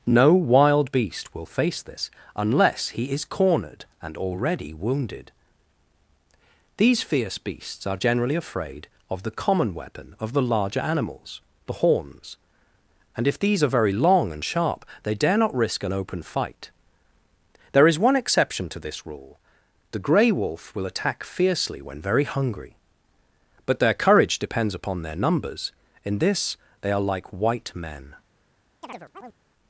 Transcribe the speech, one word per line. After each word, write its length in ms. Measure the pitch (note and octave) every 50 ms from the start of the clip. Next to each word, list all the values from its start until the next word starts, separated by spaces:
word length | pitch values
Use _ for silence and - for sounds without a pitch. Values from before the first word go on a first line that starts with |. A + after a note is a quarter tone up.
| _
No 280 | B2 A#2 A#2+ C3 D3 F3
wild 580 | F#3+ E3+ A#2+ A#2+ C3+ D3 D3 D3 D3 C#3+ C3+
beast 420 | - C3 A2+ F2+ - - - - -
will 100 | E2 E2
face 380 | - - - C#3+ E3 - -
this 260 | - - - - - - _ - - - _
unless 520 | - G#2 G#2+ A#2+ D#3+ G3 - - - - -
he 160 | - - A#2+
is 200 | C#3 C3+ D3 -
cornered 600 | _ - - F#3+ F#3+ F3 A#2+ E2+ C2+ B1 _ - _ _ _
and 160 | - D#2+ D#2
already 560 | - F#2+ F#2+ F#2 F#2+ A2 D3+ F3+ B2 D#2 D2
wounded, 600 | D#2+ D2+ F2+ A2+ C3+ C#3+ C3 F#2+ D2+ C2 C2+ - _ _ _ _ _ _ _ _ _ _ _ _ _ _ _ _ _ _ _ _ _ _ _ _ _ _ _ _ _
These 260 | - G#3+ A#3+ B3+ -
fierce 360 | - - D#3+ C3+ A2+ F#2+ - -
beasts 480 | _ G#2 D#2 - - - - - -
are 100 | G2 G2
generally 400 | F#2+ - A#2+ A#2+ A#2+ A#2+ B2+ D3
afraid 500 | E3+ D#3+ - - F#2+ D#2+ C#2+ C2+ D2+ - _ _ _ _ _
of 120 | F#2+ F#2
the 100 | F#2 A2
common 420 | - - - - G3 F#3 C#3+ G#2 E2+
weapon 400 | E2 C2 C#2 _ - C2+ - F2 _
of 120 | A2+ A2
the 100 | B2 C#3+
larger 360 | C3 A#2+ A#2 G#2+ G2 G2+ - C3
animals 600 | C#3+ D3+ E3 D#3 A#2 D#2+ C2+ - _ - - - _ _ _ _ _
the 180 | - A#2 - -
horns, 520 | F3 D3 G2 D2+ C#2+ B1+ - - - - _ _ _ _ _ _ _ _ _ _ _ _ _ _ _ _
and 100 | - A#2+
if 100 | C#3 C#3
these 260 | - G3+ G#3 G#3 F3
are 120 | D3+ B2+ B2+
very 180 | B2 A2 G2+
long 400 | F#2+ G#2 C#3 F3 F#3+ F3+ B2 F2+
and 100 | D#2 D2+
sharp, 440 | D2 - - E3+ E3+ C#3+ E2 - - - - -
they 100 | - A2
dare 240 | A2 G2+ - D#3+ G3
not 160 | A3 A3+ G3
risk 300 | C3+ B2 A#2 G2+ - -
an 100 | - F#2
open 300 | F#2+ G2 F#2+ - - F2+
fight. 480 | D#2 - - C3+ C3 - - _ - - _ _ _ _ _ _ _ _ _ _ _ _ _ _ _ _ _ _ _ _
"There 160 | - C3+ D3 E3
is 100 | D#3+ D#3
one 160 | G3 B3+ C#4
exception 540 | C4+ A#3 - - F3+ D3 - - - F#2 D#2+
to 100 | - E2+
this 260 | D#2+ D#2 - - -
rule 360 | E2 D2+ C#2 C2+ C2 C2+ _ _ _ _ _ _ _ _ _ _ _
the 80 | - G#2
grey 320 | F#2 - D3+ G3 A#3 A#3+
wolf 420 | G3 B2 G2+ E2+ E2 - - -
will 140 | - G#2 F#2+
attack 380 | F#2+ - - - D3 C3 _ -
fiercely 560 | - - - F3+ F#3+ F3+ - - - D#2+ C#2
when 200 | C#2 C#2+ C#2 D2
very 220 | D#2+ F2+ G#2+ C3+
hungry. 560 | D3 - - C#3 C#3 B2+ G2+ D2+ C2 - _ _ _ _ _ _ _ _ _ _ _ _ _ _ _ _ _ _ _
But 140 | - C3 -
their 140 | C3 A2+ G#2
courage 440 | - - F#3+ G#3 G3 A#2+ F2 - -
depends 340 | G#2+ - - A#2 A2+ G#2+
upon 300 | - - - G2+ F#2+ F2+
their 140 | D#2+ D#2 D2+
numbers; 560 | E2 A2 D3+ F3+ D3 - C#2 D2 D#2 - - _ _ _ _ _ _ _
in 140 | G#2 G2+ G2+
this 380 | D#3+ G3 G3+ - - - - _ _ _ _ _
they 100 | - G2+
are 100 | G2+ G2+
like 300 | G2+ G2+ F#2+ F#2 - -
white 420 | - F2+ G#2 A2+ A#2+ A#2 _ - -
men. 400 | F2+ E2 D#2 D2+ C#2+ C2+ C#2+ C#2 - _ _ _ _ _ _ _ _ _ _ _ _ - - A#3 F#3+ E3 - _ F#4 D#4 B3 _ _ _ _ _ _ _